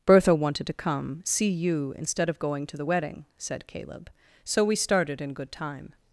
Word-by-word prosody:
"Bertha 190 -1 +10
wanted 150 -2 0
to 160 - -4
come 145 -1 -4
see 210 +1 +3
you 165 -6 -1
instead 165 +2 -1
of 170 - -3
going 145 -1 -3
to 150 - -12
the 145 0 -6
wedding," 170 -3 -2
said - - -7
Caleb, - - -13 0.4
"so 215 - +3
we 215 0 +2
started 185 -9 +2
in 140 -2 -7
good 135 0 -10
time. 145 -3 -9
160 Hz, 195 wpm, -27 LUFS, 145-180 Hz, 0.4 s, Bertha